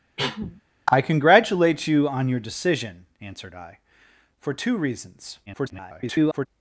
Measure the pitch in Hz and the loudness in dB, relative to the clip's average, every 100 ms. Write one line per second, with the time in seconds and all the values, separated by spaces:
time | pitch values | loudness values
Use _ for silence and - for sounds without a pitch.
0 | _ - - 208 185 170 _ _ - 131 | _ -6 -6 -6 -12 -12 _ _ 0 0
1 | 135 156 151 202 226 185 165 156 - 151 | 2 2 8 8 6 2 2 2 2 2
2 | 143 131 131 127 110 - 180 143 113 90 | 2 0 -2 -2 -4 -4 -2 -2 -4 -12
3 | 90 _ 101 92 95 87 85 - _ _ | _ _ -16 -14 -16 -16 -18 -20 _ _
4 | _ _ _ _ - 139 233 233 147 117 | _ _ _ _ -6 -4 -2 0 -2 -4
5 | 95 - - - - 98 139 95 92 87 | -12 -20 -20 -20 -18 -6 -6 -6 -16 -10
6 | 120 156 156 151 135 _ | -4 0 0 0 -8 _